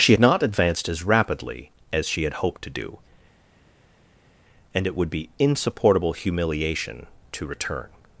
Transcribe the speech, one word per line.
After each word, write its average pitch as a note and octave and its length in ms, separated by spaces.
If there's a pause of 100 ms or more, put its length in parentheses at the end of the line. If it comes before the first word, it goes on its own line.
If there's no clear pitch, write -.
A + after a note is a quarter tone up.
She - 120
had G#2+ 100
not D3 240
advanced F2+ 440
as E2 140
rapidly D2 720 (200)
as D#2+ 140
she - 160
had D2+ 120
hoped - 280
to - 80
do, - 300 (1700)
and F#2+ 120
it F2+ 80
would E2+ 140
be D#2 300
insupportable G2+ 760
humiliation D#2 920 (260)
to - 140
return. C#2 420 (320)